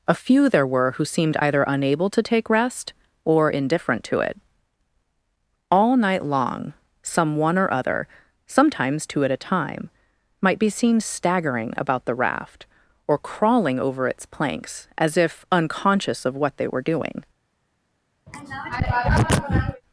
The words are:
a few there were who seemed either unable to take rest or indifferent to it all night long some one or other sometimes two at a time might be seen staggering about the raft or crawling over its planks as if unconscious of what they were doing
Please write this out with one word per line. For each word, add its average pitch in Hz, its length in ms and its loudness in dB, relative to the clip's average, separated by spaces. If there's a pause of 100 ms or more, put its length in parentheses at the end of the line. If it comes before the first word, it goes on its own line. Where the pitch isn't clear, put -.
a 170 80 2
few 269 340 4
there 143 180 4
were 131 260 2
who 156 120 -2
seemed 156 360 -2
either 143 220 2
unable 139 480 0
to 220 120 0
take 226 260 0
rest 226 440 0 (320)
or 160 260 4
indifferent 139 540 -2
to 113 160 -2
it - 180 -4 (1300)
all 220 260 4
night 190 280 0
long 143 500 -2 (280)
some 156 340 0
one 160 220 2
or 190 140 0
other - 340 -4 (400)
sometimes 156 600 2
two 143 180 0
at 131 60 0
a 131 60 0
time - 540 -4 (500)
might 190 180 2
be 214 100 2
seen 226 320 2
staggering 151 760 -2
about - 280 -2
the 120 100 -2
raft - 500 -4 (440)
or 147 100 2
crawling 208 600 0
over 131 260 -2
its - 180 -6
planks - 720 -8
as 156 200 0
if 170 340 0
unconscious 185 760 0
of 131 120 -2
what 143 220 -2
they - 100 -2
were 131 140 -4
doing - 420 -4 (2750)